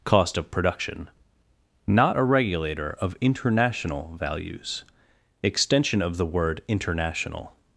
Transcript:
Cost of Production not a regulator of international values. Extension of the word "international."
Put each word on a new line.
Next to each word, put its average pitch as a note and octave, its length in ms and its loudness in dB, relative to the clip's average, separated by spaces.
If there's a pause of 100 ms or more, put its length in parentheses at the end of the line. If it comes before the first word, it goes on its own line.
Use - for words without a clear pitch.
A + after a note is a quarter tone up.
Cost F#2+ 320 4
of E2 140 -4
Production F2 640 -4 (720)
not A#2 320 4
a C3 80 2
regulator E2+ 760 0
of F#2+ 220 -4
international A2+ 1000 0
values. E2 640 -8 (580)
Extension A#2 600 2
of E2+ 160 -2
the F2+ 80 2
word E2 420 0
"international." - 880 -4 (220)